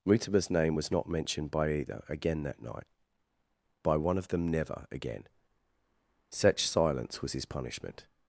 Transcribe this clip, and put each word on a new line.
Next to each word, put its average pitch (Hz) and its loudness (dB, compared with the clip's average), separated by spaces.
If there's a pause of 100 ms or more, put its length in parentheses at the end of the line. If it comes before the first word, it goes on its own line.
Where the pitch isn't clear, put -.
Mutimer's 101 4
name 80 4
was 78 -2
not 87 0
mentioned 76 -4
by 78 2
either 67 -4
again 78 -2
that 67 -8
night, 55 -10 (960)
by 78 4
one 87 2
of 90 -6
them 85 0
never 80 -2
again. 57 -8 (1000)
Such - 4
silence 73 0
was 69 -6
his 65 -4
punishment. 58 -10 (220)